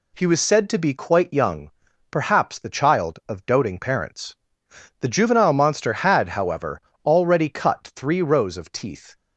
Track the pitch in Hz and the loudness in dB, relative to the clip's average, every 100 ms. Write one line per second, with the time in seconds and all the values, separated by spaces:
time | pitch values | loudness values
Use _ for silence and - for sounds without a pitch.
0 | _ - 180 165 - 214 208 208 160 131 | _ -4 0 2 4 2 2 -2 -2 -4
1 | - 170 175 143 113 78 71 _ _ _ | 2 2 2 0 0 -2 -12 _ _ _
2 | _ 156 - 202 - - 110 - 143 135 | _ -6 0 0 0 -8 -10 0 2 2
3 | 82 - - 101 - 127 117 90 - 127 | -2 -8 -12 -12 0 0 0 -6 -4 -4
4 | 76 - - - _ _ _ - - _ | -4 -12 -18 -18 _ _ _ -20 -20 _
5 | 131 165 226 233 190 139 147 147 123 110 | -4 0 2 4 4 4 2 0 -4 -2
6 | 180 175 92 85 92 82 80 71 _ _ | 2 2 0 -4 -4 -4 -8 -10 _ _
7 | - 165 175 175 156 - 160 - - - | 0 2 4 2 0 0 -2 -2 -10 -8
8 | 131 180 160 147 98 87 82 - 110 71 | -4 -2 2 0 0 -6 -12 -12 -12 -14
9 | - _ _ | -20 _ _